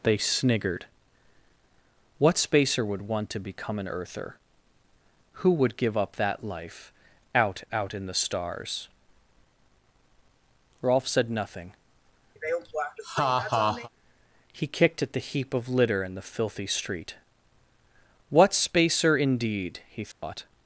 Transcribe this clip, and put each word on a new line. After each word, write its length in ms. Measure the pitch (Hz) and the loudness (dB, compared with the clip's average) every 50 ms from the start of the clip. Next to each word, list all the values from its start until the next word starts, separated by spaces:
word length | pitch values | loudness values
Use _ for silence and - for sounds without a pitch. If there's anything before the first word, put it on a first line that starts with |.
| - | 4
They 140 | 117 107 | 2 2
sniggered. 680 | 104 - - - - - 127 117 104 - 95 87 - - - _ _ _ _ _ _ _ _ _ - _ _ _ _ _ _ _ _ _ _ _ _ _ _ _ | 2 0 -2 -2 2 2 2 2 2 0 -4 -4 -6 -10 -16 _ _ _ _ _ _ _ _ _ -20 _ _ _ _ _ _ _ _ _ _ _ _ _ _ _
"What 180 | _ 139 160 175 | _ 4 4 4
Spacer 480 | - - - - 147 139 - - - 113 | 4 0 4 4 4 4 4 0 -2 -2
would 200 | 101 101 95 101 | -2 -4 -6 -4
want 260 | 104 110 107 107 - | -4 -4 -4 -4 -4
to 80 | - 107 | -6 -8
become 380 | 92 98 87 - - - 107 | -8 -8 -10 -8 -6 -6 -4
an 100 | 104 98 | -4 -4
Earther? 500 | 92 - 90 90 - - - - - - _ _ _ _ _ _ _ _ _ _ _ _ _ _ _ _ _ _ _ _ | -6 -6 -6 -6 -8 -10 -10 -10 -10 -14 _ _ _ _ _ _ _ _ _ _ _ _ _ _ _ _ _ _ _ _
Who 180 | - - 185 | 2 2 2
would 260 | 180 156 131 120 107 | 4 6 4 2 2
give 180 | - 123 113 104 | 0 -2 0 2
up 220 | 110 98 - - | 0 -2 -2 -2
that 300 | - 107 101 104 - 113 | -2 -2 -2 -2 -4 -6
life, 480 | 107 90 82 82 98 - - - - _ _ _ - _ _ _ _ - | -8 -8 -8 -10 -12 -14 -18 -20 -20 _ _ _ -20 _ _ _ _ 2
out 280 | 127 113 101 92 - - _ - | 2 2 2 0 -8 -12 _ -4
out 200 | 110 101 95 - | -4 -4 -4 -6
in 140 | 101 98 | -8 -8
the 80 | 92 90 | -4 -4
stars?" 720 | - - - - 92 87 85 87 - - - - - - - _ _ _ _ _ _ _ _ _ _ _ _ _ _ _ _ _ _ _ _ _ _ _ _ _ _ _ _ _ _ _ _ _ _ _ _ _ _ | -4 -4 -2 -4 -4 -4 -4 -6 -8 -10 -10 -10 -10 -12 -14 _ _ _ _ _ _ _ _ _ _ _ _ _ _ _ _ _ _ _ _ _ _ _ _ _ _ _ _ _ _ _ _ _ _ _ _ _ _
Rolf 260 | - 127 123 135 - - | 0 2 2 2 2 2
said 200 | - 135 120 113 | 0 0 0 0
nothing. 440 | 117 110 101 - - 95 87 95 - _ _ _ _ _ _ _ _ _ _ _ _ - - 156 170 170 - - - 151 147 - - - - - - - 147 131 127 127 - - 123 113 107 107 107 120 - - _ _ _ _ _ _ _ _ _ _ _ _ | -2 -4 -4 -6 -10 -14 -14 -14 -18 _ _ _ _ _ _ _ _ _ _ _ _ -8 -4 -2 -2 -4 -4 -6 -6 -6 -6 -6 -8 -14 -16 -6 -2 0 0 2 2 0 0 0 2 2 2 2 0 -2 -10 -14 _ _ _ _ _ _ _ _ _ _ _ _
He 140 | - - 156 | -8 -6 -6
kicked 340 | 139 - - 170 165 - - | -6 4 4 4 4 4 0
at 140 | 143 - - | -6 -4 -4
the 60 | 131 | -6
heap 340 | - - - 143 127 - - | -6 -2 -4 -4 -4 -2 -4
of 140 | 123 117 127 | -4 -2 0
litter 340 | 127 127 123 110 104 95 | 4 4 4 4 4 -2
in 120 | 95 92 92 | -2 -4 -8
the 80 | 92 | -10
filthy 440 | - - - - 113 101 - - 101 | -12 -10 -4 -2 -2 -2 -2 -8 -6
street. 480 | 95 - - - - 98 82 78 - - - _ _ _ _ _ _ _ _ _ _ _ _ _ _ _ - _ _ _ _ _ _ | -4 -4 -6 -4 -6 -6 -8 -8 -12 -16 -18 _ _ _ _ _ _ _ _ _ _ _ _ _ _ _ -20 _ _ _ _ _ _
What 240 | 143 156 185 196 | 8 8 8 8
spacer 640 | - - - - - 180 165 165 - - - 160 156 | 6 -2 -2 2 4 4 4 4 2 2 4 4 4
indeed? 640 | 131 143 135 131 117 120 110 107 101 92 87 85 - - _ | 4 4 2 2 2 0 0 0 -2 -4 -4 -8 -12 -20 _
he 160 | - - 107 | -10 -10 -10
thought. 400 | - - _ - 76 - - - _ _ _ _ | -10 -10 _ -10 -10 -10 -12 -16 _ _ _ _